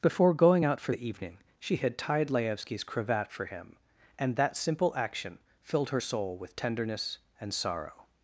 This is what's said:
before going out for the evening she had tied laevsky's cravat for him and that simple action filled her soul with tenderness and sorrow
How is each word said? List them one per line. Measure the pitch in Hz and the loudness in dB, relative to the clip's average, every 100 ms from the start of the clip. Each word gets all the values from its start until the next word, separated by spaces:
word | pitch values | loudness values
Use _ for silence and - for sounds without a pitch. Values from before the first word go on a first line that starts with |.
before | 165 - 180 | 2 6 4
going | 160 170 180 | 8 8 8
out | 151 143 | 4 0
for | - | -2
the | - 120 | -2 -4
evening | 104 90 85 _ _ | -6 -10 -12 _ _
she | - 190 | -4 0
had | 127 - | 0 -2
tied | - 151 143 | -2 0 2
laevsky's | 131 113 107 - 107 | 2 0 -2 -6 -8
cravat | - - 107 110 101 | -4 -4 0 0 -2
for | - 95 | -8 -8
him | 90 87 - _ _ - - | -8 -12 -20 _ _ -20 -4
and | 131 120 | -2 2
that | 139 | 0
simple | - - 156 175 | 0 -2 2 0
action | 135 113 - 92 87 _ _ | 0 -4 -6 -10 -14 _ _
filled | - 156 135 | -2 -2 0
her | 131 | -2
soul | - 113 98 90 | -2 -4 -4 -6
with | 92 - | -10 -6
tenderness | 123 117 110 110 - - _ _ | -4 -2 -2 -4 -6 -10 _ _
and | 104 | -8
sorrow | - 98 87 76 - - _ | -4 -4 -4 -8 -14 -20 _